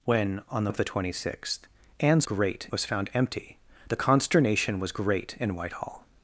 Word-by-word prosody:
When, 105 -5 +1
on 110 -4 -1
the 100 - 0
of 100 0 -3
the - - +1
twenty 90 -3 -3
sixth, - - -5 0.3
Anne's 150 +1 +5
great 105 -6 -1
was - - -1
found 100 0 -2
empty, 125 0 -2 0.3
the - - -1
consternation 130 - +4
was 95 -1 -4
great 100 -1 -2
in 100 -3 -1
Whitehall. 85 0 -9
105 Hz, 175 wpm, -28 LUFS, 95-125 Hz, 0.3 s, Anne's